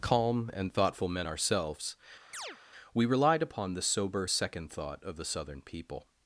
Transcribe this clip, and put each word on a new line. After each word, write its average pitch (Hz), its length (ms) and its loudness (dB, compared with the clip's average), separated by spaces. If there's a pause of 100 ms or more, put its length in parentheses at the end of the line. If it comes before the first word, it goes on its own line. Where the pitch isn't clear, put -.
Calm 117 500 2
and 95 220 -2
thoughtful 95 340 2
men 90 200 -2
ourselves, 80 720 -2 (960)
we 117 120 6
relied 143 360 6
upon 98 320 -2
the 90 80 -4
sober 98 460 0
second 85 440 -2
thought 73 320 -8
of 87 140 -8
the 78 100 -8
southern 73 360 -8
people. - 440 -10 (200)